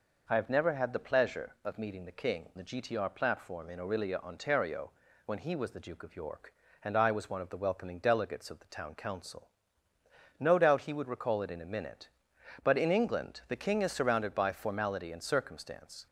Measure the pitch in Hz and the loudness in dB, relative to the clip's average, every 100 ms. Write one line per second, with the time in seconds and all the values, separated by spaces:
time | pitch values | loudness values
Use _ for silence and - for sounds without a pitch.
0 | _ _ - 113 - 135 165 139 123 123 | _ _ 2 2 4 2 4 2 0 0
1 | - 135 113 85 62 - 104 - 107 95 | 2 4 4 0 -10 -8 -8 -4 -6 -6
2 | 90 - 131 87 78 92 87 127 - 110 | -12 -4 -2 -2 -6 -14 -8 -8 -4 -2
3 | 95 - 127 104 - 87 82 90 92 110 | -2 0 0 0 -4 -10 -8 -8 -2 0
4 | 101 92 87 87 143 143 87 71 69 _ | 0 -4 -6 -8 0 2 2 -4 -8 _
5 | _ _ - 104 127 175 110 - - 82 | _ _ -8 -6 -4 -4 -4 -6 -12 -12
6 | 80 - 78 - - _ _ _ 107 107 | -12 -8 -8 -10 -16 _ _ _ 0 4
7 | 113 107 - 95 90 92 95 90 90 87 | 4 2 -4 -6 -6 -2 -2 -2 -6 0
8 | 117 117 98 82 - 80 - - 78 78 | 4 4 2 -6 -10 -14 -12 -10 -10 -6
9 | 110 92 - - - _ _ _ _ _ | -6 -6 -10 -16 -20 _ _ _ _ _
10 | _ - - _ 147 180 160 139 - 147 | _ -20 -20 _ 4 8 8 6 2 -6
11 | 127 123 123 104 95 87 82 104 73 55 | -4 -4 0 0 0 -6 -6 -6 -6 -12
12 | - _ _ _ - - - 135 165 196 | -20 _ _ _ -20 0 4 4 4 4
13 | 233 98 53 - - 120 - 214 185 - | 2 0 -4 -12 -8 -4 0 0 0 2
14 | 123 113 104 107 98 92 110 101 107 98 | 4 4 2 2 2 0 -2 0 0 -2
15 | 85 85 - 143 - 82 - 57 - - | -6 -8 0 0 0 -14 -12 -14 -14 -18
16 | - | -18